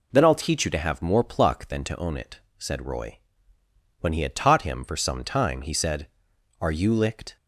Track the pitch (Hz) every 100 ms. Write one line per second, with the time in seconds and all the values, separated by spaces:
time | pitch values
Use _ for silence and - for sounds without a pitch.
0 | _ 131 160 151 - 156 - 80 80 76
1 | 82 107 120 - 104 62 - 71 69 -
2 | 85 71 - - _ _ - 69 64 60
3 | 55 - _ _ _ _ _ _ _ _
4 | 85 80 71 - 139 151 - 64 64 78
5 | - 64 - 135 104 65 69 73 82 76
6 | 73 _ _ _ _ _ 82 80 101 113
7 | 107 - - -